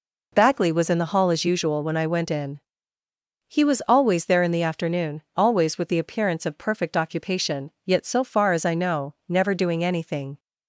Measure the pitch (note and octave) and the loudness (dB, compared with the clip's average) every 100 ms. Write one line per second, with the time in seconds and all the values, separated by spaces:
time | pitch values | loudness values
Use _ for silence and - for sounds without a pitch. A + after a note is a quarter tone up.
0 | _ _ _ - A#3 C4+ F3+ D#3+ E3+ E3+ | _ _ _ 2 4 2 0 0 0 0
1 | E3 G3 F#3 E3 F3 F3+ D#3+ D3+ D3+ D#3+ | 0 2 2 0 0 0 -2 -2 -2 -2
2 | D#3+ E3+ E3 D3+ C#3 C#3+ _ _ _ _ | 0 -2 -2 -4 -6 -12 _ _ _ _
3 | _ _ _ _ _ - D4 C4+ - B3+ | _ _ _ _ _ 0 2 2 2 4
4 | B3+ F3 - F3+ F3 E3+ E3 D#3 E3+ F3 | 4 0 2 2 2 0 -2 -2 -4 -2
5 | D#3+ D3+ _ - G#3+ G#3+ D#3+ - E3+ E3+ | -4 -8 _ 0 2 4 0 0 -2 -2
6 | D#3+ - G#3 E3 E3 D3 - G#3+ E3+ F3 | -2 -2 -2 0 -4 -4 -6 -4 -2 -2
7 | D#3+ E3 - F#3 - C#3+ C#3 _ - F#3 | -2 -6 -4 -4 -2 -4 -8 _ 0 0
8 | - A#3+ C4 G#3+ G3+ E3+ F3 E3 F3+ D#3 | 2 -2 0 0 2 2 0 0 0 -2
9 | C#3 _ - F3 F#3+ F#3 F3 E3 F3 F3 | -6 _ -2 0 0 0 0 0 -2 -2
10 | D#3+ D3 C3+ C#3+ _ _ | -4 -6 -8 -14 _ _